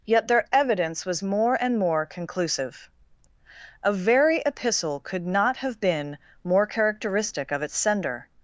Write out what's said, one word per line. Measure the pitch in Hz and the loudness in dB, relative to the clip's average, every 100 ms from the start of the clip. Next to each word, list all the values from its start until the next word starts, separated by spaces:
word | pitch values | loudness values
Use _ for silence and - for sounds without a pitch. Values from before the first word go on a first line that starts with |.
Yet | - 220 226 | 4 2 4
their | 240 - | 2 4
evidence | 277 277 190 165 160 | 2 4 0 0 -4
was | 185 175 | -4 -4
more | 196 202 226 262 | -2 0 2 0
and | 254 233 | 0 0
more | 180 160 156 | 2 0 -2
conclusive: | - 170 185 165 - 131 - - _ _ _ _ _ _ - - _ | -8 -8 -4 -2 -2 -6 -10 -20 _ _ _ _ _ _ -20 -20 _
a | 202 | -2
very | 202 185 247 311 320 294 | 0 2 4 4 2 -2
epistle | - 247 - 160 143 | -2 -2 -2 -2 -6
could | - 185 175 | -6 -6 -2
not | 196 220 262 | 0 0 0
have | 269 226 | -6 -2
been | 190 156 147 147 _ _ | 0 0 -4 -10 _ _
more | 175 185 208 | 0 2 2
characteristic | 226 214 214 214 196 214 - 139 | 2 0 0 -2 -2 -2 -6 -4
of | 143 | -4
its | - - | -4 -2
sender. | 214 208 156 123 - _ | 0 0 -2 -6 -12 _